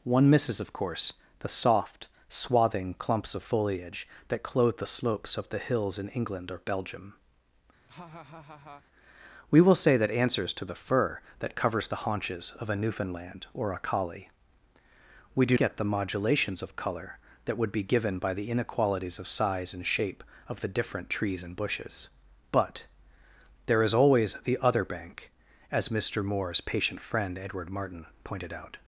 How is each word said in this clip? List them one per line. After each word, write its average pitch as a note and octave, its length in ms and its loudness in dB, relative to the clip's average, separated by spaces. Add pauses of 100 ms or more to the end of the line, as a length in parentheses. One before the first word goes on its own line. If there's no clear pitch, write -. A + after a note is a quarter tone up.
One C3 280 8
misses, C#3+ 280 4
of - 140 -6
course, - 400 -4 (260)
the - 100 -8
soft, - 580 2 (200)
swathing G#2+ 680 2
clumps - 400 -2
of G2 80 -8
foliage G2 640 -2 (220)
that A#2 140 -4
clothe A#2+ 340 2
the G2 100 -6
slopes - 500 -2
of G#2 120 -8
the G#2 100 -6
hills G#2 400 -2
in G2+ 100 -6
England G2 400 -6
or F#2 120 -10
Belgium. F#2+ 520 -6 (2250)
We D3+ 120 10
will F3+ 140 8
say C#3+ 220 6
that G#2+ 140 2
answers A#2 440 0
to - 100 -8
the F2+ 100 -10
fur A#2 460 -2 (180)
that - 160 -8
covers A2 320 0
the - 160 -6
haunches F#2+ 560 -4
of A2 100 -8
a G#2 60 0
Newfoundland F#2+ 800 -4
or G#2 200 -4
a F2 60 -6
collie. F#2+ 500 -4 (1040)
We C3 120 4
do B2 120 4
get - 200 2
the G#2+ 80 -2
modulations G2+ 800 0
of - 140 -12
colour F2+ 420 -6 (260)
that A2+ 140 -2
would A2 140 0
be G#2+ 100 0
given G#2 360 0
by F#2+ 140 -2
the G2+ 160 -6
inequalities G2+ 680 0
of F#2 80 -6
size F#2+ 480 0
and F2+ 100 -10
shape - 380 -2 (260)
of A#2 120 -8
the G2+ 80 -4
different F#2+ 400 -4
trees F#2 340 -2
and F2+ 140 -10
bushes, - 520 -4 (420)
but" - 340 2 (840)
there A2+ 160 4
is G#2 100 4
always A#2+ 500 6
the B2 200 0
other A#2 220 4
bank," F2 460 -12 (400)
as A#2 200 0
Mister G#2+ 320 0
Moore's G2 380 -2
patient - 400 -4
friend, F#2+ 360 -4
Edward F#2 320 -8
Martin, F2+ 380 -8 (160)
pointed F2 320 -8
out. - 240 -14 (180)